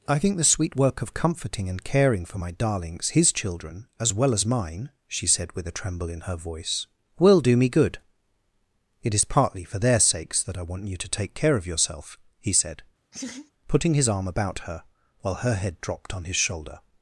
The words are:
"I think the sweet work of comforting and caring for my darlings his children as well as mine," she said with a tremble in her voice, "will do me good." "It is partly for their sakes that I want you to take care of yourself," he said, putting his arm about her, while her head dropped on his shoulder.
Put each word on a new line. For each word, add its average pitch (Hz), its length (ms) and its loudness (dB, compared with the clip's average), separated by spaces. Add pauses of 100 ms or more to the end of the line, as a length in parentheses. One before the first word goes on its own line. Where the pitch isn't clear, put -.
"I 147 100 2
think 196 200 2
the 165 60 0
sweet - 320 2
work 131 280 2
of 110 100 -8
comforting 104 560 -2
and 92 140 -6
caring 131 420 2
for - 140 -10
my 87 140 -6
darlings 87 580 -4
his 165 240 4
children 85 540 -8 (120)
as 113 140 0
well 123 200 2
as 101 120 2
mine," 107 460 -2 (180)
she - 180 -4
said - 240 0
with 90 160 -8
a 85 60 -8
tremble 87 340 -6
in 85 140 -8
her 90 160 -6
voice, 82 500 -6 (320)
"will 185 220 8
do 123 160 6
me 127 100 4
good." 123 320 2 (1040)
"It 113 100 0
is 104 120 2
partly 104 400 0
for - 120 -8
their 120 220 4
sakes - 440 0
that 92 140 -6
I 90 40 -6
want 92 260 -8
you 92 80 -6
to - 140 -8
take 101 240 -4
care 151 240 2
of 87 100 -4
yourself," - 500 -4 (220)
he 101 140 -2
said, 82 300 0 (840)
putting 160 260 4
his 139 140 4
arm 98 180 -2
about 95 340 -4
her, 82 220 -10 (380)
while 95 160 -4
her 120 180 -2
head 95 260 -6
dropped - 320 -8
on 92 120 -6
his 90 120 -6
shoulder. - 440 -4 (220)